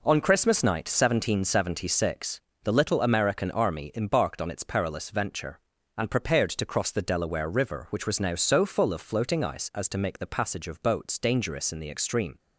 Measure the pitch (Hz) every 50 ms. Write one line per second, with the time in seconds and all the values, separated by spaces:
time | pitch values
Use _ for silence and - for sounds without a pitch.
0 | - 156 151 151 - - 190 190 - 220 220 - - 107 87 80 - - - -
1 | 131 120 120 113 - - 104 98 95 - - 104 90 87 85 - - 85 - -
2 | 113 90 - _ - - - - _ _ _ _ _ 107 107 131 151 - 180 139
3 | 117 120 117 110 104 101 95 - 98 90 - 107 117 101 80 76 71 73 - 117
4 | 107 101 - 127 101 85 - - 82 85 78 - - - - 110 87 80 76 76
5 | - - 104 107 101 101 - - - 69 - _ _ _ _ _ _ _ _ -
6 | 110 104 - 123 - - 160 151 107 85 - - 120 - - 113 95 - - 104
7 | 92 - 92 87 85 82 82 78 78 80 90 123 135 - 76 67 - - - 98
8 | - 110 101 - 101 90 85 85 - - 131 156 196 190 - - 185 113 85 82
9 | - - 110 107 120 - 170 160 127 78 67 - - - - 104 98 - - 95
10 | 98 95 - - 92 - - - 117 - - 87 - 85 80 - - 117 110 78
11 | - - - - - 117 127 127 98 90 73 69 - - 85 80 80 73 71 -
12 | - - - 120 101 73 64 _ _ _ _